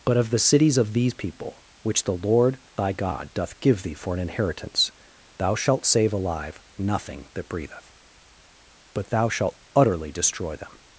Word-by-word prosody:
"But 125 -1 +2
of 120 -2 +1
the 120 - +2
cities 145 +4 +6
of 110 -4 +2
these 120 +1 +1
people, 100 -9 -10 0.2
which 110 -1 +1
the 100 -3 -1
Lord 120 +7 +3 0.2
thy 100 -2 0
God 95 - -5
doth - - -6
give 125 -9 +3
thee 85 - -7
for 90 +4 -7
an 90 - -4
inheritance, 85 -2 0 0.5
thou - - 0
shalt 135 -1 +1
save 110 -2 +5
alive 85 -6 -5 0.2
nothing 100 0 -5
that - - -9
breatheth: - - -10 1.0
"But 100 -2 -6
thou 115 -1 +2
shalt - - -2 0.2
utterly 80 -5 +3
destroy - - +1
them." - - -17
105 Hz, 170 wpm, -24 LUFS, 90-120 Hz, 1.0 s, cities